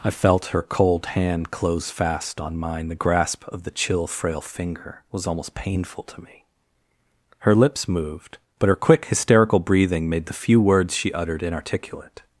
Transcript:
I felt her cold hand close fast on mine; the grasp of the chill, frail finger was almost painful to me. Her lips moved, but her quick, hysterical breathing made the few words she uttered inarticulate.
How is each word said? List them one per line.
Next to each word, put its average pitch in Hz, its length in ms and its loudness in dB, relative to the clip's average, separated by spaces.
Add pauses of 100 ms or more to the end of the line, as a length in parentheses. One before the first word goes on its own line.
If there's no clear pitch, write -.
I 107 60 0
felt 92 380 4
her 87 160 -2
cold 90 440 0
hand 87 440 -2
close 85 400 -4
fast 82 500 -4
on 80 160 -8
mine; 80 300 -6
the 82 80 -8
grasp 87 540 0
of 85 140 -12
the - 80 -8
chill, 85 360 -2
frail 80 340 -4
finger - 720 -10
was 90 160 -6
almost 82 260 -6
painful - 520 -6
to - 160 -18
me. - 240 -20 (920)
Her 107 160 4
lips 131 320 2
moved, 78 520 -6 (180)
but 101 120 2
her 95 60 4
quick, - 300 6
hysterical 110 540 4
breathing 90 500 2
made 82 160 -2
the - 80 -12
few 113 260 4
words 95 360 4
she - 180 -4
uttered 82 300 -4
inarticulate. - 800 -8 (160)